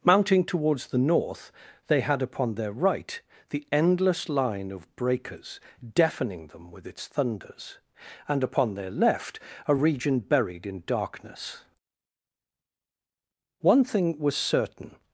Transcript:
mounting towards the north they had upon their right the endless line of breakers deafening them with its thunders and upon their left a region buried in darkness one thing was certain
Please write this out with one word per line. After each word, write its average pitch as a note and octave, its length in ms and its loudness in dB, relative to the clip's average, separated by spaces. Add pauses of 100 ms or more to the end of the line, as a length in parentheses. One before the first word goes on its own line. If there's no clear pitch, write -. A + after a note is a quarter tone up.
mounting F#3+ 400 6
towards D#3 440 -2
the C3+ 100 -2
north C3 540 0 (360)
they D3 140 2
had C#3 200 0
upon B2 340 -2
their G#2+ 160 -4
right C3 500 -2 (280)
the D3 220 -6
endless F3 580 2
line A2 420 -2
of F#2 240 -12
breakers B2 640 -4 (340)
deafening G#2+ 540 0
them F2 240 -16
with F2+ 160 -14
its - 200 -12
thunders - 680 -4 (500)
and C#3 160 0
upon B2 320 0
their F#2+ 140 -6
left C#3 500 0 (280)
a D3 80 4
region C#3 460 2
buried G2 460 0
in F#2+ 200 -8
darkness - 800 -6 (1900)
one A#3+ 260 6
thing E3+ 340 0
was D3 180 0
certain - 600 -2 (180)